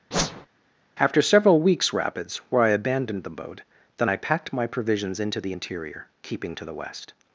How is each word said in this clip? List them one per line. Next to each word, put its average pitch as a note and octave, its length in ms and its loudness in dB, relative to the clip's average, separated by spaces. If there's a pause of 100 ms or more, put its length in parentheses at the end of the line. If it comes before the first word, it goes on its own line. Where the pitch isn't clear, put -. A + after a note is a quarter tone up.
(1000)
After C#3 220 4
several G3+ 380 6
weeks F3 340 2
rapids, F2 440 -4 (120)
where B2 140 4
I A2 60 6
abandoned G#2+ 520 0
the - 80 -12
boat, E2 320 -12 (360)
then A2+ 120 2
I G2 80 2
packed - 380 -4
my B2 120 0
provisions G#2 540 -2
into G#2+ 220 -4
the F#2+ 120 -6
interior, E2+ 580 -8 (140)
keeping F#2+ 360 -8
to E2+ 80 -12
the D#2+ 100 -10
west. - 380 -12 (220)